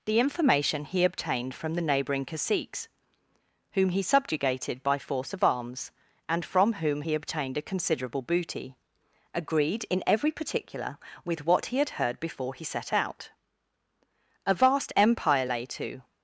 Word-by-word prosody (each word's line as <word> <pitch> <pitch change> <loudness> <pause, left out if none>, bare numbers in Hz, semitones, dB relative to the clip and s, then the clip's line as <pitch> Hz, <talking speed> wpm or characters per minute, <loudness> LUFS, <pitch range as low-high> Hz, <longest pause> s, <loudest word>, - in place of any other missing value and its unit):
The 215 +1 +3
information 240 - +3
he 180 +4 +1
obtained 130 -8 0
from 160 +4 -4
the 175 -2 -1
neighbouring 140 -1 +1
caciques, 160 +9 -2 0.9
whom 190 -2 +3
he 190 +2 +1
subjugated 145 - +1
by 140 0 +2
force 135 -1 -4
of 195 - -5
arms, 125 +1 +1 0.4
and 165 +2 0
from 195 +7 +4
whom 150 -6 -1
he 155 0 -1
obtained 150 -3 -3
a 150 - -4
considerable 140 -8 -1
booty, 170 -4 -3 0.6
agreed 165 +5 0
in 185 +1 0
every 295 +9 +4
particular 320 +9 -5 0.3
with 165 -4 -3
what 175 +2 +4
he 255 - -2
had 290 0 0
heard 120 - 0
before 135 -5 -5
he 160 - -13
set - - -5
out. - - -1 1.1
A 195 - +4
vast 260 +6 +4
empire 165 - +5
lay 125 -1 -2
to 130 0 -7
160 Hz, 150 wpm, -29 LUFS, 135-190 Hz, 1.1 s, empire